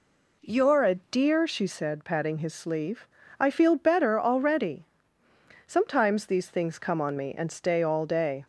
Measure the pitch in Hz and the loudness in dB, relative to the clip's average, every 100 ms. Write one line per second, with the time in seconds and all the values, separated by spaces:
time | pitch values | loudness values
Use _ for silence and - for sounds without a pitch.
0 | _ _ _ _ - 233 262 294 220 185 | _ _ _ _ -4 2 4 4 4 0
1 | _ 247 285 320 330 - 190 - 151 151 | _ 0 2 2 0 -2 -4 -4 -6 -6
2 | - 160 151 156 160 - 165 160 156 240 | -4 -2 -2 -4 -6 -8 -6 -4 -4 -8
3 | - _ - - 269 - 330 330 311 349 | -14 _ -20 -2 0 4 4 4 2 2
4 | 254 220 240 254 285 311 196 143 - _ | 2 0 0 0 0 0 -2 -6 -16 _
5 | _ _ _ _ _ - _ 339 440 277 | _ _ _ _ _ -20 _ -2 2 2
6 | 214 208 - 190 - 180 170 - - 165 | 2 0 -2 -4 -2 -4 -4 -6 -4 -2
7 | 147 139 139 - 165 - 185 170 160 156 | -2 -4 -8 -6 -8 -4 -2 0 0 -2
8 | 156 165 160 135 | -2 -2 -2 -4